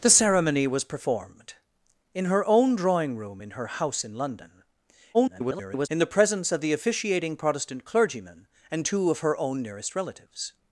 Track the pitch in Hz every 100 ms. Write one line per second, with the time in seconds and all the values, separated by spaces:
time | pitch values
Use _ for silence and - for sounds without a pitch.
0 | 240 - 214 190 160 143 135 135 - 143
1 | - 113 95 - - - _ _ _ _
2 | _ 185 185 196 208 214 262 233 180 175
3 | 151 117 104 98 104 131 113 - 151 -
4 | 113 110 143 107 85 _ _ _ _ _
5 | _ 226 254 - 123 175 98 131 143 160
6 | 165 196 208 202 175 160 151 151 233 226
7 | 214 180 160 156 156 143 - 131 - 220
8 | 214 120 90 85 95 _ _ 160 156 202
9 | 180 151 160 147 139 135 113 101 - 185
10 | 175 - _ - - _ _